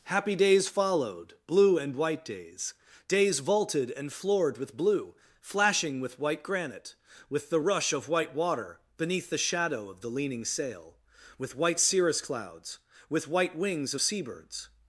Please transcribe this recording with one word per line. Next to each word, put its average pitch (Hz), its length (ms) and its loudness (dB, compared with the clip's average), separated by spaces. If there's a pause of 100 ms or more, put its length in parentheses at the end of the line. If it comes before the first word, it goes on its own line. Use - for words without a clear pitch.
Happy 202 300 0
days 196 320 6
followed: 139 680 0 (120)
blue 190 300 8
and 139 180 -2
white 156 300 -2
days 90 480 -10 (340)
days 196 320 4
vaulted 147 520 2
and 139 200 -8
floored 185 460 0
with 123 180 -8
blue, 165 380 0 (260)
flashing 196 640 0
with 127 160 -6
white 151 240 -2
granite, 165 540 -8 (340)
with 143 220 -4
the 165 80 4
rush 165 340 2
of 143 160 -4
white 160 260 0
water 131 460 -2 (180)
beneath 170 320 -2
the 165 80 -2
shadow 147 520 -2
of 95 100 -16
the 117 120 -8
leaning 127 340 -4
sail, 95 520 -8 (400)
with 127 200 -10
white 170 240 0
cirrus 180 400 2
clouds, 95 580 -10 (320)
with 156 180 -2
white 175 280 0
wings 160 400 -4
of 135 80 -4
seabirds. - 680 -6 (200)